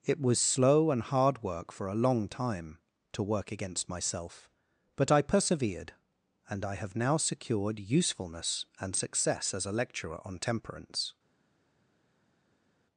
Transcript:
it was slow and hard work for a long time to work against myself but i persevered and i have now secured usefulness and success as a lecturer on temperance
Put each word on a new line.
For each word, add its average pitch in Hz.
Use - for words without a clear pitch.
it 139
was 123
slow 147
and 123
hard 131
work 87
for 101
a 98
long 117
time 90
to -
work 101
against 98
myself 85
but 139
i 147
persevered 131
and 101
i 101
have 95
now 127
secured 110
usefulness 95
and 95
success -
as 95
a 98
lecturer 98
on 92
temperance -